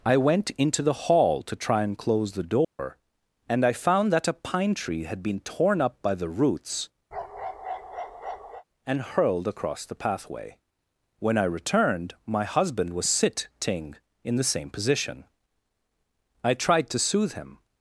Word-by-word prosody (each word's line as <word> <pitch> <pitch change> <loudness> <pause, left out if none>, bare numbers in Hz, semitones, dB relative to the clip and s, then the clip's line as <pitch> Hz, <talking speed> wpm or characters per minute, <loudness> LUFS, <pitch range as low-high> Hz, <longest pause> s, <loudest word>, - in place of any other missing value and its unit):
I 125 - +6
went 155 +9 +3
into 150 +2 +3
the 145 -1 0
hall 170 0 +5
to - - -7
try 105 -1 +1
and 105 -1 -3
close 110 -1 0
the 95 -4 -6
door, 65 - -1 0.5
and 120 +2 +1
I 125 - +6
found 180 - +2
that 165 0 +3
a 170 - +2
pine 185 +4 -1
tree 85 - -4
had 95 +4 -8
been 100 0 -3
torn - - +1
up - - -1
by 100 -1 0
the 90 -2 -5
roots, 135 - -1 2.0
and 135 +1 -1
hurled 90 -7 +1
across - - -5
the - - -12
pathway. - - -6 0.6
When 110 0 +1
I 90 -5 +2
returned 85 +2 +1
my 105 -1 -1
husband 115 - 0
was 90 0 0
sit - - +2
ting 75 -2 -4 0.3
in 120 +1 -1
the 135 - +1
same 75 - +1
position. 125 - -1 1.2
I 120 - +3
tried 160 +6 +3
to 125 - -1
soothe 200 - +2
him. 70 -2 -14
115 Hz, 160 wpm, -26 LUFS, 95-150 Hz, 2.0 s, I